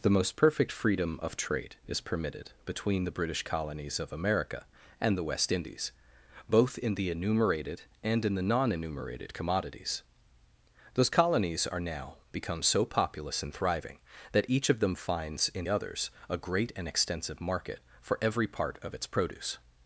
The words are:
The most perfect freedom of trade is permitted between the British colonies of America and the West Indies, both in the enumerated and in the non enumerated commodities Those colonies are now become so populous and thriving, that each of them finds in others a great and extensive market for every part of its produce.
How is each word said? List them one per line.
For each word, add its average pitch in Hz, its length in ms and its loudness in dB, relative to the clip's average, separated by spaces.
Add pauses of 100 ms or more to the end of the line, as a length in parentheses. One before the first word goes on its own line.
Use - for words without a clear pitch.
The 104 80 4
most 98 260 4
perfect - 360 4
freedom 90 500 0
of 82 140 -4
trade - 400 -4 (100)
is - 160 -4
permitted - 520 -4 (120)
between 98 380 0
the 90 80 0
British 82 320 -2
colonies 76 560 -4
of 78 120 -6
America 90 540 0 (340)
and 104 160 4
the 90 80 -2
West - 280 -2
Indies, - 400 -4 (580)
both 117 300 4
in 110 160 0
the 95 160 -2
enumerated 87 720 0 (180)
and 110 240 0
in 101 80 2
the 95 80 0
non 117 300 2
enumerated 71 640 -4
commodities 87 680 -2 (920)
Those 127 160 4
colonies 120 560 4
are 87 120 -2
now 78 360 -6 (160)
become - 320 -4
so 101 200 4
populous - 600 -2
and 71 100 -8
thriving, 87 460 -2 (320)
that - 180 4
each 139 220 4
of 117 80 4
them 95 160 4
finds 80 540 -2
in 87 180 -4
others - 420 -2 (200)
a 90 80 0
great 95 360 0
and 85 140 -6
extensive - 520 -2
market 90 400 -4 (200)
for - 220 -2
every 110 260 2
part - 340 -4
of - 120 -8
its - 120 -8
produce. - 520 -2 (280)